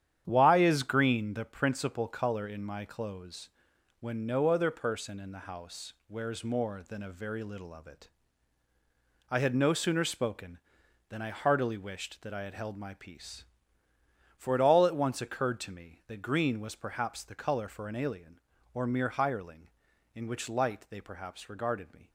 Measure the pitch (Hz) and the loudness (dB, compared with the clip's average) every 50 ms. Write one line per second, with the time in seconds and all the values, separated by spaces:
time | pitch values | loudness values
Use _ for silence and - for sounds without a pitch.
0 | _ _ _ _ _ - 113 127 135 156 175 180 175 170 156 143 127 - - 135 | _ _ _ _ _ 4 6 10 10 10 10 10 8 6 6 4 2 2 4 6
1 | 139 131 123 113 107 104 101 110 113 - - - 139 135 127 - - 127 - 120 | 6 6 4 2 0 -2 -4 -6 -6 -8 -2 0 2 2 2 0 -2 -4 -2 -2
2 | 113 104 - - 127 123 113 107 104 104 104 101 101 101 101 104 104 - - - | -4 -4 -2 0 0 0 0 0 -4 -6 -6 -8 -6 -6 -6 -6 -8 -8 -6 -6
3 | 113 104 98 92 90 90 85 - - - _ _ _ _ _ _ _ _ _ _ | -6 -6 -6 -10 -12 -14 -14 -14 -16 -16 _ _ _ _ _ _ _ _ _ _
4 | - 117 117 113 110 113 123 135 147 160 170 170 170 160 160 - - 117 113 - | -8 -6 -4 -4 -2 0 2 4 4 4 4 4 2 0 0 0 -2 -2 -2 -2
5 | - - 101 98 98 98 95 95 - - 92 87 87 - - - - - - _ | -6 -10 -10 -10 -10 -10 -12 -12 -10 -10 -10 -10 -12 -14 -14 -14 -14 -14 -16 _
6 | _ _ 101 113 113 113 113 - - 117 120 123 120 107 101 95 87 - 110 104 | _ _ -8 -6 -6 -6 -6 -4 -4 0 0 0 0 0 -4 -10 -12 -12 -10 -10
7 | 101 98 92 87 107 107 110 110 110 104 104 98 92 85 82 80 76 78 71 _ | -10 -10 -10 -8 -8 -6 -6 -6 -6 -8 -10 -10 -12 -12 -14 -16 -16 -18 -20 _
8 | - _ _ _ _ _ _ _ _ _ _ _ _ _ _ _ _ _ _ _ | -20 _ _ _ _ _ _ _ _ _ _ _ _ _ _ _ _ _ _ _
9 | _ _ _ _ _ _ 127 123 139 135 123 131 139 147 165 - - 180 165 165 | _ _ _ _ _ _ 0 2 2 4 4 4 4 4 4 2 0 0 2 2
10 | 165 - - - 127 110 98 - 98 90 85 - _ _ _ _ _ _ _ _ | 0 -2 -2 -2 -2 -2 -2 -6 -14 -14 -16 -18 _ _ _ _ _ _ _ _
11 | _ _ 107 110 110 110 107 - - 143 143 135 127 117 110 101 95 101 95 92 | _ _ -10 -8 -8 -8 -8 2 4 4 6 6 4 0 -2 -4 -6 -10 -8 -8
12 | - - - - - 107 104 101 101 98 95 104 110 110 101 98 104 98 95 - | -10 -10 -12 -12 -10 -8 -6 -6 -6 -8 -8 -8 -8 -8 -6 -8 -10 -10 -12 -14
13 | - 95 82 69 - - - - - _ _ _ _ _ _ _ _ _ _ _ | -16 -18 -18 -16 -16 -16 -16 -16 -18 _ _ _ _ _ _ _ _ _ _ _
14 | _ _ _ _ _ _ _ _ - 127 127 123 131 139 156 175 180 175 165 143 | _ _ _ _ _ _ _ _ -2 0 2 6 8 8 8 8 8 6 4 2
15 | 143 135 120 - 120 - - - 135 123 120 107 - - 92 85 85 85 80 _ | 0 0 0 -2 -6 -8 -4 -2 -2 -2 -2 -4 -8 -12 -12 -14 -16 -18 -20 _
16 | _ - 110 101 98 117 135 165 165 139 117 107 107 110 - _ - 104 - - | _ -14 -12 -10 -4 -2 0 2 2 2 0 0 -4 -8 -10 _ -8 -8 -2 -2
17 | 120 110 - - - - 110 - - - 143 120 107 98 - - 107 104 110 120 | -2 -2 -4 -10 -14 -14 -14 -6 -2 -2 -2 -2 -2 -6 -10 -10 -8 -6 -4 -4
18 | 143 147 110 90 87 80 85 - _ _ _ _ _ _ _ 123 123 120 123 127 | -4 -4 -4 -6 -12 -20 -20 -20 _ _ _ _ _ _ _ -2 0 0 2 2
19 | 127 120 - - 139 143 127 104 90 85 82 80 80 - _ _ _ _ _ _ | 0 0 2 2 2 2 2 -2 -6 -10 -14 -18 -20 -20 _ _ _ _ _ _
20 | _ _ _ 113 117 113 120 - - - 113 120 131 123 104 - - _ 107 101 | _ _ _ -10 -6 -6 -6 -6 -6 -4 0 0 0 0 0 -6 -14 _ -14 -12
21 | - - 98 87 95 90 - - - - 104 98 117 117 120 107 90 78 - 80 | -12 -12 -12 -12 -12 -12 -12 -14 -16 -14 -10 -6 -4 -4 -4 -4 -6 -16 -18 -20
22 | 90 _ | -20 _